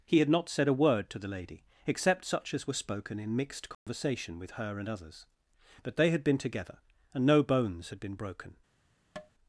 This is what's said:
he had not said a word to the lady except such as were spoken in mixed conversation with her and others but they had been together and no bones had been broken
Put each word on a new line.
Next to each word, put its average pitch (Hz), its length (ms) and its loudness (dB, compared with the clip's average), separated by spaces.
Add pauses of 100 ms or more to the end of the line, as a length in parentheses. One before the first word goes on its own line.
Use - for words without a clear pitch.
he 170 140 6
had 147 100 4
not 165 200 2
said 143 180 2
a 139 60 4
word 131 360 4
to 110 100 -10
the 98 80 -8
lady 92 360 -10 (220)
except 180 400 0
such - 280 -4
as 147 140 -4
were 135 80 -4
spoken 104 460 -6
in 110 160 -4
mixed - 320 -6
conversation 117 680 -6
with 90 140 -12
her 104 260 -6
and 101 100 -6
others 92 380 -12 (560)
but 123 140 -8
they 165 140 4
had 160 140 0
been 139 140 4
together - 400 -6 (360)
and 131 120 2
no 151 160 8
bones 117 480 0
had 101 100 -12
been 98 160 -8
broken 92 420 -12 (920)